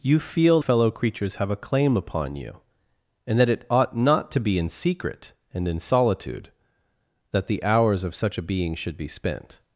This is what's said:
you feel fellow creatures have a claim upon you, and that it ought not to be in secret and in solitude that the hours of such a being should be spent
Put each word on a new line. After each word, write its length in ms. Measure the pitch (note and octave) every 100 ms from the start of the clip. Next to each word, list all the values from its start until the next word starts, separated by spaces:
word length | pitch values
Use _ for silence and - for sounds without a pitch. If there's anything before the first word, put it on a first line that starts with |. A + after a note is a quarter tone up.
you 180 | C3 D#3
feel 400 | - - E3 E3
fellow 320 | C#3+ A#2+ A2+
creatures 460 | - A#2 - G2 -
have 140 | G2+
a 60 | G#2
claim 400 | - C3+ C#3+ A2
upon 400 | - - C#2 C#2+
you, 240 | A#1 - _ _ _ _ _ _ -
and 140 | A2+
that 100 | A#2+
it 160 | A#2 -
ought 260 | A#2+ B2 A2+
not 340 | B2+ D3+ -
to 80 | C#3
be 180 | G#2+ F#2
in 100 | E2
secret 640 | - F3 F3+ D2+ - - _ _
and 140 | F2+ F2+
in 140 | E2
solitude 720 | - B2+ B2 F#2+ - A1+ - _ _ _ _ _ _ _ _
that 140 | G2+ -
the 180 | G#2
hours 400 | G2+ A2+ A2+ G2
of 100 | F#2
such 220 | - G#2+ -
a 60 |
being 320 | E2 F#2+ E2+
should 240 | D#2+ - D2+
be 100 | D2
spent 540 | - F#2 A1+ - - _